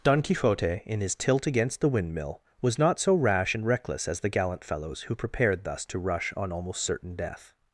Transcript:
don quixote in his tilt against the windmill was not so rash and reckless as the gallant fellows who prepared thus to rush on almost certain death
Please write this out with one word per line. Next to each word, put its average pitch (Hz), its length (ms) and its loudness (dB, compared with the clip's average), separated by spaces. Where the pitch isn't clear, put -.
don 147 200 4
quixote 101 640 2
in 110 120 -2
his 98 140 -2
tilt - 320 0
against 123 340 0
the 156 100 4
windmill 82 520 -2
was 123 200 0
not 156 200 4
so 190 140 4
rash 104 420 4
and 110 120 -4
reckless 113 420 0
as 82 140 -4
the 104 80 0
gallant 92 340 -2
fellows 78 380 -6
who 113 140 -6
prepared 98 500 0
thus 71 200 -6
to - 120 -6
rush 90 400 -2
on 95 160 -4
almost 90 300 -6
certain 90 320 -4
death - 380 -8